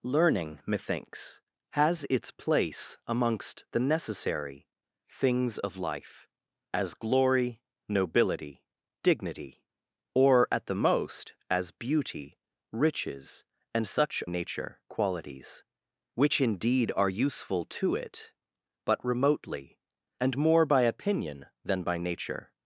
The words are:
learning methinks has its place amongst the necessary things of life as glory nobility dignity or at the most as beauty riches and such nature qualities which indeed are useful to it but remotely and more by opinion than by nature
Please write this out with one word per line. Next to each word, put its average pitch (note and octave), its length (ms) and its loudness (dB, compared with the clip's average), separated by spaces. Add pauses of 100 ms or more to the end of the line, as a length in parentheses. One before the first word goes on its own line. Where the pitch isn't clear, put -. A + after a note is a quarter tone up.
learning B2+ 600 2
methinks - 760 -4 (300)
has D#3 380 2
its - 220 0
place - 720 -2
amongst A#2 680 -2
the A#2+ 80 0
necessary F#2+ 880 -2 (420)
things B2 520 0
of G2 180 -6
life D#2 500 -8 (460)
as F#2 220 -2
glory B2+ 680 2 (260)
nobility F#2 800 2 (380)
dignity E2+ 600 -2 (520)
or C3 360 6
at A#2 140 -2
the - 80 -4
most G#2+ 600 -2 (160)
as F#2 180 0
beauty B2+ 680 -4 (360)
riches A2+ 720 -4 (320)
and A2 120 0
such - 420 -2
nature - 600 -6
qualities E2 800 -4 (480)
which C#3+ 260 2
indeed A#2 560 2
are G2 140 2
useful G2 560 -2
to F3+ 280 -2
it - 380 -6 (540)
but - 180 0
remotely B2 760 -2 (380)
and C3 200 0
more D#3+ 260 4
by C3+ 200 4
opinion G#2+ 640 -2 (180)
than F#2+ 180 0
by F2 140 0
nature - 560 -6 (120)